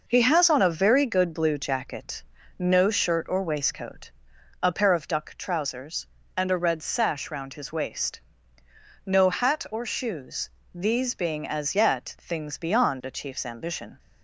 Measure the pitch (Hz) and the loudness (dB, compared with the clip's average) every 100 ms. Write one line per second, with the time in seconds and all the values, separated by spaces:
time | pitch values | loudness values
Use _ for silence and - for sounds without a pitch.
0 | _ 247 233 330 349 285 185 160 196 269 | _ 4 6 4 6 4 4 4 4 4
1 | 262 190 175 160 160 147 - 131 127 120 | 4 2 0 2 0 0 -2 -4 -4 -10
2 | - - - - - - 180 185 196 214 | -10 -14 -14 -20 -20 -4 2 4 4 2
3 | - 170 - 185 175 151 - - 123 - | 0 0 0 -2 -2 -2 -2 -4 -10 -10
4 | - - - - - - 185 - 202 170 | -18 -20 -20 -20 -20 -2 -2 4 4 4
5 | - 156 - - - 170 143 127 143 - | 2 -4 -4 -12 -4 -2 -2 -8 -8 -10
6 | - - - - 185 185 175 160 - - | -10 -20 -8 -4 0 2 2 0 -4 0
7 | 208 143 - 147 135 143 139 160 131 - | 0 0 -6 -8 -8 -10 -6 -4 -4 -4
8 | - - _ _ _ _ - - - - | -6 -6 _ _ _ _ -20 -20 -20 -14
9 | - 190 185 - 254 302 - 220 233 - | 0 4 4 2 0 0 -4 -8 -6 -4
10 | 247 165 131 - - - - 175 196 240 | -4 -6 -8 -10 -10 -14 -18 -4 0 0
11 | 254 - 170 151 151 151 143 196 214 131 | -2 -2 -2 -2 -4 -4 -2 2 2 2
12 | - - - 165 151 - 165 220 190 135 | -4 -16 -6 -6 -4 -6 0 2 2 0
13 | 127 - 139 127 123 117 165 - 107 131 | -6 -8 -8 -8 -8 -6 -6 -6 -10 -16
14 | _ _ | _ _